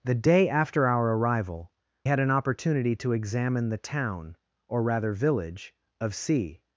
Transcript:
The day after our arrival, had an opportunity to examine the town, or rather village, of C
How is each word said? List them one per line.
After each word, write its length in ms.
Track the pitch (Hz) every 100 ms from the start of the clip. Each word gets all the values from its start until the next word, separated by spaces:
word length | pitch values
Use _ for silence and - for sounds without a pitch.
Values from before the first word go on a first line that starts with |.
The 120 | 123
day 340 | 120 143 180 185
after 380 | 147 156 156 127
our 260 | 123 117
arrival, 560 | 113 117 117 92 85 87 _ _ _
had 140 | 135 139
an 120 | 135
opportunity 640 | 135 131 123 165 147 120 117
to 140 | 123
examine 580 | 117 104 120 123 123 117
the 80 | 107
town, 600 | - 147 123 90 80 82 _ _ _
or 140 | 120
rather 320 | 117 113 107
village, 640 | 101 147 131 82 92 - _ _ _
of 160 | 113
C 480 | - - 151 85 82 _